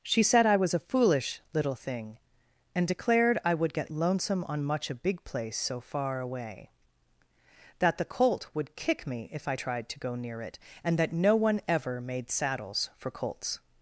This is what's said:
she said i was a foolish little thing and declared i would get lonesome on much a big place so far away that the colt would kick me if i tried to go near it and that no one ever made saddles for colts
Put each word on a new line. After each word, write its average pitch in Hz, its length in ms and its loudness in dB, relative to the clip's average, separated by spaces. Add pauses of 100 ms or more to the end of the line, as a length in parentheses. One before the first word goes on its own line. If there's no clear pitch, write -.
she - 200 2
said 233 220 6
i 208 120 6
was 190 160 2
a 170 60 2
foolish 190 600 2 (120)
little 143 220 0
thing 113 420 -8 (560)
and 180 140 0
declared 233 580 2
i 175 80 2
would 165 200 0
get - 180 -4
lonesome 180 540 0
on 147 180 -4
much 147 260 -2
a 139 60 -4
big 180 280 -4
place 113 340 -6
so 127 220 -4
far 135 400 -4
away 123 520 -8 (1080)
that 175 180 2
the 170 80 -2
colt - 480 2
would 151 220 -4
kick - 300 -2
me 120 260 -6
if 156 160 -8
i 139 80 -2
tried 120 360 -4
to - 100 -10
go 123 160 -4
near 117 260 -6
it 107 180 -10 (240)
and 165 160 2
that 165 140 2
no 190 220 4
one 214 320 2
ever 127 340 -2
made 127 300 -6
saddles 113 680 -4
for - 140 -6
colts - 480 -6 (220)